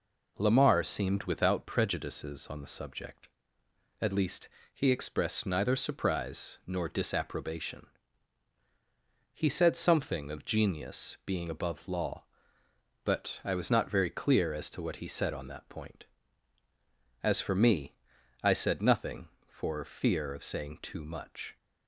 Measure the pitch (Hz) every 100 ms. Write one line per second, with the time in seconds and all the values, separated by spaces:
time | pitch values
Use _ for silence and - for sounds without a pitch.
0 | _ _ _ - 104 120 135 87 82 -
1 | 95 98 - 82 90 98 - - 107 85
2 | 73 - 76 71 - 76 71 - 73 -
3 | - - - _ _ _ _ _ _ _
4 | 107 98 92 - - _ _ - 139 127
5 | - - 85 - 92 92 104 131 - 143
6 | 95 78 64 - - - - 90 92 -
7 | 90 85 78 82 76 82 - - - _
8 | _ _ _ _ _ _ _ _ _ _
9 | _ _ _ - 151 - 170 156 - 160
10 | - 85 73 76 - 110 107 80 65 -
11 | - - - 92 85 76 87 85 - 90
12 | 78 - _ _ _ _ _ _ _ _
13 | - 95 - - 104 92 85 117 - 101
14 | 90 - - 120 82 76 - - 82 -
15 | 85 - 90 73 67 67 _ - 71 -
16 | - _ _ _ _ _ _ _ _ _
17 | _ _ 107 101 - 95 120 87 67 _
18 | _ _ _ _ 101 98 101 80 107 117
19 | 76 58 - _ _ - 82 76 73 -
20 | 123 85 73 71 - 85 73 76 - 87
21 | 76 80 - - - - _ _